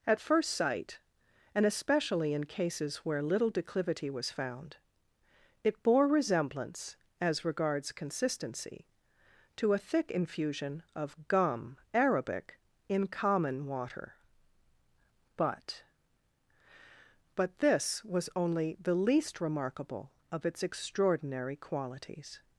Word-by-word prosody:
At 220 -1 +5
first 315 +3 +3
sight, - - -1 0.5
and 210 - +4
especially 210 - +2
in 145 0 -1
cases 155 -3 -3
where 150 -3 -2
little 200 +10 +3
declivity 175 -5 -2
was 125 -3 -3
found, 135 +3 -7 0.9
it 215 -1 +1
bore 260 +5 +8
resemblance, 165 - +1 0.2
as 165 -2 +1
regards 150 -3 0
consistency, 250 - -4 0.7
to 215 -3 +4
a 200 - +2
thick 320 +10 0
infusion 155 -3 -3
of 150 +1 -8
gum 135 -10 +2 0.2
arabic 255 +4 +2 0.3
in 195 -2 +1
common 170 -10 +1
water. 130 -3 -7 1.2
But - - -2 1.5
But 185 -1 0
this 295 -4 +3
was 180 -4 -1
only 165 -2 0
the 180 -1 +1
least 250 - +3
remarkable 140 -3 -4 0.2
of 165 -1 -5
its 170 +2 -2
extraordinary 150 -8 0
qualities. 140 -1 -8
170 Hz, 105 wpm, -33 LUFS, 145-200 Hz, 1.5 s, bore